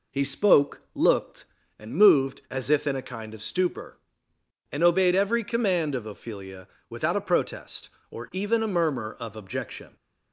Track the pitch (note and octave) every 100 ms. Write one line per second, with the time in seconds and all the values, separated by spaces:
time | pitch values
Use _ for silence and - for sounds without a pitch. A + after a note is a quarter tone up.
0 | _ C#3 C#3 - G3+ D#3 C#3+ - _ -
1 | E3+ B2+ - - - _ _ _ G#2+ C#3+
2 | G#3 D3+ C3+ A2 _ C3 A#2 C#3+ C#3+ C3+
3 | C3 A#2+ A2 G#2+ - - F3+ - D#2 _
4 | _ _ _ _ _ _ _ C#3+ F3 F3
5 | F#3 F3+ G3 A#3 - A#3 G#3+ F3+ D#3 C3
6 | G#2+ G2+ A#2 G2+ F#2+ F#2 F#2 _ _ A#2+
7 | D#3 G3 - E3+ - G2+ - - - _
8 | _ A2+ A#2 F#3 G3+ A3+ A3 F3+ D#3+ C3
9 | A2 A2+ A#2 G#2+ G2+ B2+ A#2+ - D2+ _
10 | _ _ _